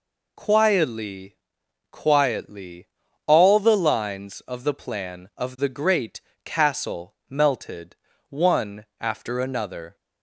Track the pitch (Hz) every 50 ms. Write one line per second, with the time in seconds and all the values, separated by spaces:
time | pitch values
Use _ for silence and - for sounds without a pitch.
0 | _ _ _ _ _ _ _ - - - 208 214 220 214 208 185 160 131 113 110
1 | 110 101 98 95 95 98 _ _ _ _ _ _ _ _ _ _ _ _ - -
2 | - 151 147 143 143 127 110 101 90 - 104 101 95 90 87 85 - _ _ _
3 | _ _ _ _ _ - 151 165 180 196 208 214 190 226 220 202 175 156 131 113
4 | 107 104 98 98 101 101 - - _ - 127 123 120 147 139 - - 131 113 101
5 | 95 90 90 90 92 - _ - 123 127 127 131 139 139 120 143 147 180 185 156
6 | 117 107 _ - _ _ _ _ _ - - 165 156 147 135 - - 117 98 87
7 | 87 90 _ _ _ _ 131 143 151 147 131 - - - 95 85 85 87 _ _
8 | _ _ _ _ _ _ 139 143 170 180 170 131 110 104 101 104 107 _ _ _
9 | - 113 107 - - - 123 127 131 135 131 120 107 90 92 85 82 85 90 _
10 | _ _ _ _